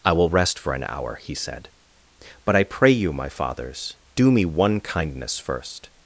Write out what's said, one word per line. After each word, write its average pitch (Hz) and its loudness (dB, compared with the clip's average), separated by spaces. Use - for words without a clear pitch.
"I 87 2
will 85 4
rest 90 2
for - -4
an 65 -6
hour," 64 -8
he - -10
said. - -12
"But 101 0
I 98 4
pray - 4
you, 104 2
my 69 -6
fathers, - -8
do 131 6
me 110 4
one 95 2
kindness 69 -6
first. - -10